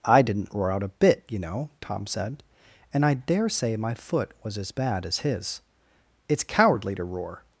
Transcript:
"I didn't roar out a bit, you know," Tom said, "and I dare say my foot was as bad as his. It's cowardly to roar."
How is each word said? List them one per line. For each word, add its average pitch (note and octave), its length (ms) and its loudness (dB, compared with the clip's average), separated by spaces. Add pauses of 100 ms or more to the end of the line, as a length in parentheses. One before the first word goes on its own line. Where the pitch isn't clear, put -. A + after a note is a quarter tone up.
"I A#2+ 180 8
didn't G#2 320 -2
roar F#2+ 180 0
out G2 120 -2
a G2+ 40 -4
bit, - 420 4
you A2+ 80 -4
know," G2 320 -6 (100)
Tom G2 280 -8
said, A2 340 -6 (500)
"and C#3+ 140 2
I D3 80 4
dare F3 360 0
say A#2 260 -2
my A2+ 180 -2
foot B2 480 -4
was G#2+ 160 -8
as G2 140 -8
bad A2 340 -2
as F2+ 140 -4
his. - 420 -4 (640)
It's D3 160 0
cowardly A2+ 520 2
to F2+ 80 -4
roar." F2 400 -8 (160)